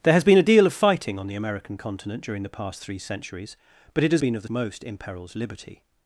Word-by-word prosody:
There 160 Hz, -, +6 dB
has 180 Hz, 0 st, +5 dB
been 195 Hz, -1 st, +8 dB
a -, -, +6 dB
deal 215 Hz, 0 st, +8 dB
of 185 Hz, -, +1 dB
fighting 170 Hz, -, +1 dB
on 95 Hz, -, -9 dB
the 100 Hz, -, -9 dB
American 105 Hz, -1 st, -7 dB
continent 105 Hz, +2 st, -10 dB
during 105 Hz, -3 st, -7 dB
the 100 Hz, -, -11 dB
past 100 Hz, -3 st, -9 dB
three 100 Hz, -1 st, -10 dB
centuries; 95 Hz, -, -11 dB, 0.4 s
but 155 Hz, -, 0 dB
it 160 Hz, -, +3 dB
has 165 Hz, -3 st, +3 dB
been 125 Hz, -4 st, 0 dB
of 105 Hz, -, -12 dB
the 110 Hz, -, -13 dB
most 115 Hz, -3 st, -6 dB
imperils 95 Hz, -5 st, -13 dB
liberty. 120 Hz, +2 st, -11 dB
110 Hz, 250 wpm, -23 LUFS, 100-160 Hz, 0.4 s, been